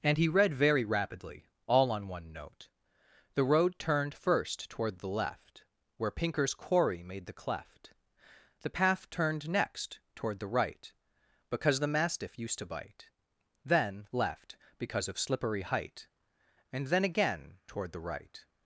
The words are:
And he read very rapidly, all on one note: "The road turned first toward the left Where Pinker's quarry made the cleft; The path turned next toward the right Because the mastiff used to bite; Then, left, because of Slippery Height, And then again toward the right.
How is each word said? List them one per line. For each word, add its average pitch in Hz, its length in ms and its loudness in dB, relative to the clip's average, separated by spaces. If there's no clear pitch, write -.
And 147 140 4
he 165 100 6
read 180 260 4
very 139 300 4
rapidly, 101 600 -4
all 127 240 6
on 101 160 -4
one 85 260 -8
note: 78 360 -14
"The 139 80 4
road 156 340 4
turned 143 380 -2
first - 520 0
toward 110 300 -4
the 101 100 -8
left - 560 -4
Where 110 120 0
Pinker's 156 460 -2
quarry 120 480 2
made 90 240 -8
the - 100 -12
cleft; - 560 -6
The - 100 -6
path 190 400 0
turned 156 360 -2
next - 520 -4
toward 107 240 -4
the 101 100 -6
right 113 420 -2
Because 135 280 2
the 147 60 2
mastiff 151 540 -2
used 113 180 -4
to 104 80 -8
bite; - 460 -10
Then, 107 480 0
left, 104 460 -2
because 117 280 -4
of 98 120 -6
Slippery 113 420 -2
Height, 92 460 -6
And 135 140 -4
then 175 160 2
again 131 640 -2
toward 92 240 -6
the 82 100 -8
right. - 420 -8